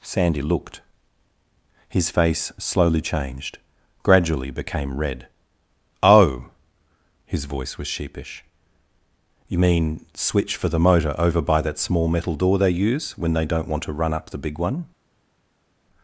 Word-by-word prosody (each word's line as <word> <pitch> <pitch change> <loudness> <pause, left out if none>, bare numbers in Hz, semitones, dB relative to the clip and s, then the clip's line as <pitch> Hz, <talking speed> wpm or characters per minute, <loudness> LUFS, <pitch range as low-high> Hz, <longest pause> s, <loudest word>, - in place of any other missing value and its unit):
Sandy 85 -5 -1
looked. 75 - -4 1.1
His 85 -3 +1
face 80 0 +1
slowly 85 -3 +2
changed, 70 -4 -5 0.4
gradually 80 -8 +3
became 70 -1 -6
red. 70 -4 -5 0.8
"Oh!" 95 -10 +7 0.8
His 70 - -4
voice 70 -2 -7
was - - -7
sheepish. - - -8 1.0
"You 85 - -4
mean 85 -3 +1
switch - - +1
for - - -2
the 80 0 -1
motor 85 -4 +4
over 85 0 +2
by 80 -2 +2
that 75 -1 -5
small 85 -2 +1
metal 85 0 -1
door 95 +5 +2
they 95 -1 +3
use 105 - -1
when 85 -1 -1
they 80 0 0
don't 80 0 -2
want 75 0 -3
to - - -6
run 80 +1 -2
up 80 - -6
the - - -9
big 75 +2 -7
one?" 130 - -3
80 Hz, 140 wpm, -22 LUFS, 75-90 Hz, 1.1 s, Oh